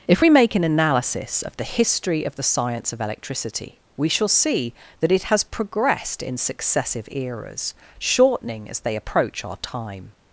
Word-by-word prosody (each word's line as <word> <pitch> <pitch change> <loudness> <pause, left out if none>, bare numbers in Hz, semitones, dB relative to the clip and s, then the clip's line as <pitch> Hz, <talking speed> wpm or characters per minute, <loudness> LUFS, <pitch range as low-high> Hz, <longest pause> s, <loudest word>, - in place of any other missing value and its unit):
If - - +5
we 330 - +8
make 255 -8 +7
an 190 - +3
analysis 155 -5 +1
of - - -11
the - - -4
history 185 -9 +1
of - - -5
the 140 - -8
science 120 -2 0
of 115 - -11
electricity 105 0 -6 0.2
we 155 +3 +1
shall 210 +5 +2
see 130 - +3 0.3
that 160 +2 +2
it 190 0 +4
has 210 +1 +3
progressed 215 0 -2
in 130 -1 -6
successive 115 -2 -1
eras, 125 -5 -6 0.2
shortening 120 - +2
as - - -3
they 110 - -4
approach 110 - -2
our - - -9
time. 105 -4 -10
145 Hz, 170 wpm, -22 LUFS, -, 0.3 s, we